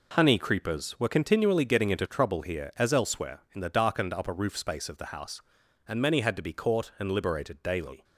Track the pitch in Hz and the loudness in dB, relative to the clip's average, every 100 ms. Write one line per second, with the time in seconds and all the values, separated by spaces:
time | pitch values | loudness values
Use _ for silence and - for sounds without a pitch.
0 | _ - 156 110 - 98 - 76 - - | _ 4 6 6 2 -2 0 -4 -6 -4
1 | 117 151 135 220 208 180 127 120 107 92 | 0 0 4 4 4 2 4 2 4 0
2 | 92 - 113 87 87 80 71 - 120 139 | -2 0 0 0 -4 -6 -8 -2 2 2
3 | 104 - 67 69 _ 98 87 113 110 - | 0 -4 -6 -10 _ -8 -2 2 2 0
4 | 95 90 92 87 101 - - 76 - 78 | -4 -4 -6 -2 -2 -2 -6 -6 -8 -10
5 | 82 76 73 - _ _ _ _ - 110 | -10 -10 -10 -14 _ _ _ _ -6 -2
6 | 143 156 113 92 82 - 120 113 - - | 2 2 0 -2 -8 -2 0 0 -2 -6
7 | 98 98 90 78 - 80 90 92 69 67 | -2 0 0 -2 -6 -8 -4 -2 -4 -14
8 | _ | _